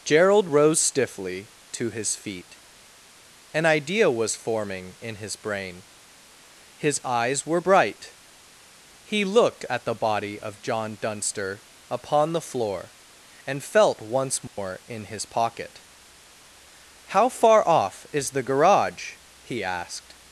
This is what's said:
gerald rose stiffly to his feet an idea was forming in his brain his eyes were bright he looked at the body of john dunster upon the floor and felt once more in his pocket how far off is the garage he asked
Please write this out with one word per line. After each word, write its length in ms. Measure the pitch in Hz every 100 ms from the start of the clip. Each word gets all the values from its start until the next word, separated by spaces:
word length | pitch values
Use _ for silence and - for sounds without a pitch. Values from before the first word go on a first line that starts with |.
gerald 460 | - 151 190 208 180
rose 320 | 143 156 160
stiffly 720 | - 139 117 - 92 92 107 - -
to 180 | - 120
his 260 | 104 101 -
feet 420 | 110 92 - - - - - - - - - - -
an 140 | 151 160
idea 440 | 156 139 208 190
was 240 | 117 107
forming 640 | - - 110 101 95 92 92
in 140 | 117 101
his 200 | 101 -
brain 480 | 107 101 95 87 - - - - - - - - - -
his 260 | 151 139
eyes 420 | 135 120 120 139 147
were 140 | 170
bright 580 | 175 190 113 - - - - - - - - - - -
he 220 | - 214
looked 420 | 196 220 160 - -
at 180 | 123 -
the 100 | 113
body 420 | 113 104 101 104
of 240 | 107 101
john 360 | - 113 110 107
dunster 640 | 117 107 - - 95 101 - - -
upon 420 | 123 - 147 156
the 100 | 165
floor 520 | - 127 110 90 92 - - - - - -
and 180 | 139
felt 380 | - 214 190 120
once 420 | 107 127 135 -
more 380 | 127 - 98 92 -
in 200 | 113 95
his 180 | 107
pocket 600 | - 117 117 - 85 - - - - - - - - - - - - - -
how 240 | 190 240
far 360 | - 226 220 -
off 400 | 156 98 - -
is 200 | 151 131
the 100 | 135
garage 720 | 123 135 165 185 95 87 - - - -
he 240 | - 120
asked 540 | 92 90 87 - - - -